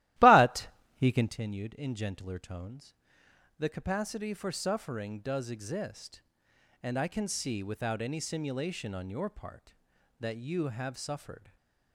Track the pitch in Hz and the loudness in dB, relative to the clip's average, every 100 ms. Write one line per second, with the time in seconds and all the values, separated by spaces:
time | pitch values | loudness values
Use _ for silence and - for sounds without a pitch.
0 | _ - 247 190 123 - - - _ - | _ 8 12 12 10 2 -12 -20 _ 2
1 | 131 123 110 - 107 98 110 - 135 107 | 4 4 0 -2 -6 -4 -8 -6 -6 -4
2 | 104 92 95 92 - 90 92 135 - _ | -4 -4 -8 -8 -8 -10 -10 -14 -20 _
3 | _ - - - - - 151 - - 196 | _ -20 -20 -20 -20 -6 -4 -4 -4 -2
4 | 214 220 214 202 196 - 190 214 - 113 | -4 -4 -6 -4 -4 -2 -2 -2 -4 -6
5 | 104 107 131 135 120 113 104 185 165 - | -6 -6 -4 -4 -4 -8 -6 -6 -6 -10
6 | - - _ _ _ _ _ _ 123 127 | -18 -20 _ _ _ _ _ _ -4 -2
7 | 160 - 202 - 139 107 98 107 117 110 | -2 -2 -4 -4 -2 -4 -4 -4 -2 -2
8 | 117 156 - 160 147 127 165 175 113 98 | -4 -4 -4 -4 -2 -2 -4 -6 -6 -6
9 | 95 110 202 - - - - _ _ _ | -6 -6 -6 -8 -14 -14 -20 _ _ _
10 | _ _ 113 113 127 180 151 113 131 131 | _ _ -6 -6 -4 -2 -2 -2 -6 -6
11 | - 147 - - - _ _ _ _ | -8 -8 -10 -16 -18 _ _ _ _